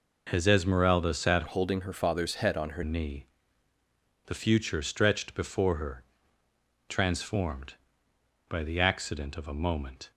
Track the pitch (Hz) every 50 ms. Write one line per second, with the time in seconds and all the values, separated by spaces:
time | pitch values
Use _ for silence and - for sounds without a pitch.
0 | _ _ _ _ _ - - 90 85 101 104 98 85 98 95 90 90 92 90 87
1 | 82 85 80 - - - 87 87 80 - - 95 92 90 98 95 95 - - -
2 | - 85 82 85 85 85 - - 113 101 - 78 78 76 - 85 85 78 80 85
3 | 78 73 71 71 - _ _ _ _ _ _ _ _ _ _ _ _ _ _ _
4 | _ _ _ _ _ - - - - 110 110 110 110 - - 80 73 - - -
5 | 107 104 98 - - - - - 85 - - - 98 92 82 78 78 69 65 64
6 | - _ _ _ _ _ _ _ _ _ _ _ _ _ _ _ _ _ - -
7 | 95 92 87 - - - - 104 90 80 73 65 65 - - _ _ _ _ _
8 | _ _ _ _ _ _ _ _ _ _ 90 82 78 78 82 87 90 95 92 -
9 | - - 85 73 73 71 - - 69 73 73 73 82 87 85 76 67 67 65 -
10 | - - _